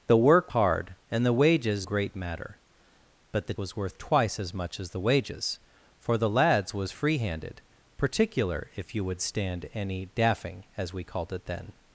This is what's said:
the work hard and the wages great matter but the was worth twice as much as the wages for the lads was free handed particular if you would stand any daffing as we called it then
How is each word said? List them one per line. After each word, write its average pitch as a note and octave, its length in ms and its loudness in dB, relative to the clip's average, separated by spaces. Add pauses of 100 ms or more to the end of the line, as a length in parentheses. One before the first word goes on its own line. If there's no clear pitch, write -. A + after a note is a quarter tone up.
the A#2 100 8
work D3 340 6
hard F2 480 0 (160)
and A#2 140 0
the B2 80 4
wages A#2 540 2
great G2+ 340 -2
matter F2 420 -8 (760)
but G#2 140 -2
the - 100 -4
was G2 180 -6
worth G2 220 -4
twice B2 420 0
as F2+ 140 -6
much F#2 260 -6
as F#2 120 -8
the F#2+ 80 -6
wages A#2+ 580 0 (420)
for A#2 160 0
the G#2+ 140 2
lads A#2+ 420 2
was G2 200 -4
free D3+ 260 0
handed E2+ 420 -4 (380)
particular A2 760 0
if - 200 -10
you G#2 100 -2
would F#2 160 -4
stand F2+ 540 -4
any F#2+ 320 -6 (100)
daffing F#2+ 480 0 (140)
as F#2 160 -6
we F2+ 100 -6
called F2 300 -6
it F2+ 100 -10
then F2 300 -10 (200)